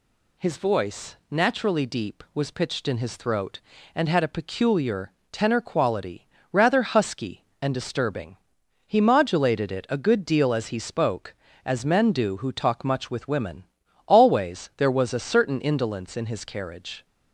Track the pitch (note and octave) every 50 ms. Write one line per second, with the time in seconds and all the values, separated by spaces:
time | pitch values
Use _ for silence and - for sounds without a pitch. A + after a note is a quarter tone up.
0 | _ _ _ _ _ _ _ _ - F3 C#3+ - - G3 G#3 D3+ G#2 G#2 - -
1 | - - - _ _ _ C#3+ D#3 F3 A3 - - - G#3+ F3+ D#3 C#3 A#2 - B2
2 | G#2+ G2+ - _ - _ _ D3 D3 - _ - F3 D#3 - - - D3 B2+ A2+
3 | B2 A2+ - - - B2 A2 G#2 F#2+ - - - _ _ - - - - _ -
4 | E3 D3+ E3+ F3+ D#3+ D3+ - E3 - - - - A#3 A#3 A3 F3 C#3 A#2+ G2+ F#2+
5 | F#2+ - _ _ _ _ - - G#3 G#3+ A#3 A#3+ A#3 - - E3 C3+ A#2+ A2+ G2+
6 | G2 F#2 F2 - _ _ _ _ _ _ - F#3+ A3 B3 C4 C4+ A3 - - A3
7 | G3 - - - A#2 F2+ F2 _ _ _ _ _ - C#3 C3+ B2+ - - - C#3+
8 | B2+ A2 F2+ F#2+ D#2+ E2 G2 _ _ _ _ _ _ _ _ _ _ _ - G#3+
9 | G#3 A3 B3 C#4+ D#4 - - D#3 C#3 B2 A2+ G#2 G#2+ F#2 F#2+ F#2+ - - C#3 C#3+
10 | B2+ G#3 A#3 A3 E3+ - D#3+ D3+ C#3+ B2+ A#2 A2+ A2+ - B2 A2+ - - - -
11 | D#3+ A#2+ F#2+ F2 _ - _ _ _ _ _ _ _ C3 C3 A#2 A#2+ D3 E3 G3+
12 | A#3 A3+ E3 C3 A#2 G2+ F#2+ F#2+ B2+ C3+ B2+ - - B2+ A#2 _ - C3+ C3 B2+
13 | - - B2 A#2 - - C#3+ D3 A2+ F2+ D2+ D#2 - _ _ _ _ _ _ _
14 | _ - G3 A3 B3+ B3 D3+ G#2+ F#2+ F2 F2+ - - - _ - C#3+ C3+ B2+ C3
15 | B2+ A2+ - A#2 - - - A#3 - - C#3 B2 - C#3+ D3+ C3+ B2+ A2 G#2 F#2+
16 | F#2 - - A#2+ A#2 A2 A#2 G#2 - - - G#2 F#2+ E2 E2+ F2 F2+ - - -
17 | _ _ _ _ _ _